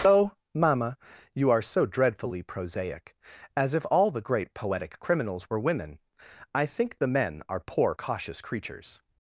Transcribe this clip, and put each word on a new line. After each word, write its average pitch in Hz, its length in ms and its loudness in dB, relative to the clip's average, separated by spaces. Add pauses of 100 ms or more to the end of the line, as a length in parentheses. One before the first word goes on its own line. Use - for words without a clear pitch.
"Oh, 202 280 8 (240)
mamma, 131 420 2 (380)
you 135 160 4
are 113 100 4
so 165 240 0
dreadfully 104 560 0
prosaic! 90 720 -8 (400)
As 135 200 0
if 156 160 -2
all 190 180 4
the 131 100 -4
great 107 360 -2
poetic 92 440 -4
criminals 110 480 -2
were 110 120 -4
women! 107 400 -4 (560)
I 143 100 2
think 233 320 -4
the 143 80 0
men 110 420 0
are 95 120 -6
poor 110 340 0
cautious - 500 -6
creatures." - 600 -10 (200)